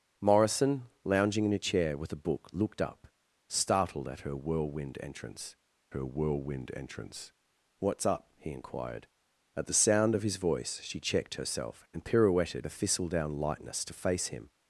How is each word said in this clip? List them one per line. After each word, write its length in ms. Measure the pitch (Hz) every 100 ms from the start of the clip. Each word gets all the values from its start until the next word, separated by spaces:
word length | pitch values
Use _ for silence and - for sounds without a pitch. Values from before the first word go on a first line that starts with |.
| _ _
Morrison, 600 | 101 104 110 - 139 139 123 _
lounging 420 | 95 98 104 104
in 80 | 107
a 60 | 101
chair 380 | - 95 80 71
with 140 | 80
a 120 | 76
book, 260 | 85 71 -
looked 300 | 87 107 -
up, 260 | 92 - - _ _ _ _
startled 580 | - - 98 90 76 64
at 140 | 65
her 140 | 73
whirlwind 640 | 69 71 80 76 73 69 -
entrance 540 | 71 - 57 52 - - _ _ _
her 140 | 71
whirlwind 640 | 65 67 76 71 69 69 64
entrance. 580 | - 65 - 52 - - _ _ _ _ _
"What's 260 | 98 -
up?" 280 | 104 90 _ _
he 140 | 80
inquired. 560 | 65 - 65 60 57 - _ _ _ _
At 120 | - -
the 60 |
sound 420 | - - 107 110
of 80 | 107
his 140 | 107 95
voice, 440 | 92 65 58 -
she 200 | - -
checked 340 | - 95 -
herself 500 | - 65 - 58 - _
and 120 | 82
pirouetted 600 | - 117 107 90 85 64
a 40 | 76
thistle 400 | - 104 - 87
down 300 | 82 76 73
lightness 460 | 76 - 58 -
to 80 | -
face 340 | - 95 90 -
him. 240 | 62 53 _